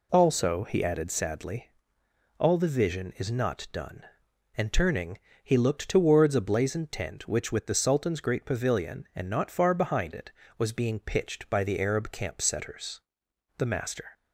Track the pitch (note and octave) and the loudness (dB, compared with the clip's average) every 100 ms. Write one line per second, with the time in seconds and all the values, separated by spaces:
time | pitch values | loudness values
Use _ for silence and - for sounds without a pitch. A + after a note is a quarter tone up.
0 | _ F3+ E3+ - F2+ F2 G#2 G2+ F2 D#2+ | _ 6 6 4 0 0 -2 -2 0 -2
1 | E2 - E2+ D#2 F2 A2+ - _ _ _ | -4 -4 -4 -6 -8 -10 -12 _ _ _
2 | _ _ _ _ D#3 F3 F3 C3 F#2+ F#2 | _ _ _ _ 2 4 0 2 0 0
3 | F#2 - F#2+ A#2+ G#2 C#2 - F2 C#2 - | -8 -6 -4 -2 -2 -4 -10 -8 -10 -14
4 | - _ _ _ _ - G#2+ - F3+ A#2+ | -20 _ _ _ _ -6 2 4 4 2
5 | E2+ F#2 _ _ - B2+ A#2+ C#3+ - F#3+ | -4 -12 _ _ 2 4 4 0 2 4
6 | E3 D3+ D#3 C3+ G2 G#2+ C3+ E3 D#3+ - | 6 6 6 2 0 0 0 -2 -8 -6
7 | D#2+ - - A2+ - G#2+ - G2+ - C#3+ | -8 -8 -2 -2 0 -4 -2 0 2 2
8 | F3 D#3+ - B2 - B2 B2+ A2+ E2 - | 0 -4 -2 -4 -2 -2 2 0 -2 -10
9 | - - F#2 A#2 G3 - F3 F3+ F3+ C3+ | -12 -10 -4 -4 -4 0 2 2 0 -2
10 | F2 - - _ - _ A2+ A2+ A#2 A2 | -4 -10 -16 _ -20 _ -2 0 -2 -2
11 | - - - - - G2+ G2 F2 G2 G#2+ | -2 -2 -4 -14 -2 0 0 0 0 0
12 | A2 - F2+ - - D2+ - - - - | -2 -8 -8 -4 -4 -4 -10 -12 -14 -14
13 | _ _ _ _ _ - B2 G2 - - | _ _ _ _ _ -6 -2 -2 -4 -10
14 | - _ _ | -14 _ _